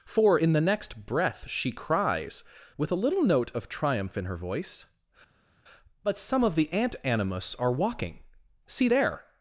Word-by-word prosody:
For 215 -2 +5
in 165 0 +3
the 150 - +4
next 175 - -1
breath - - -2
she - - -1
cries, - - -1 0.3
with 150 +4 -3
a 180 +2 0
little 325 +7 +2
note 125 - +2
of 120 - -5
triumph 120 - -2
in 100 -3 -4
her 95 -1 -5
voice: 90 +2 -6 1.2
"But 200 -1 0
some 245 +5 +4
of 215 - +2
the 155 0 +1
ant 235 +5 0
animus 100 -7 -1
are 125 0 +1
walking. 205 - -3 0.5
See 255 - +4
there! 245 +3 +2
160 Hz, 165 wpm, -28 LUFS, -, 1.2 s, For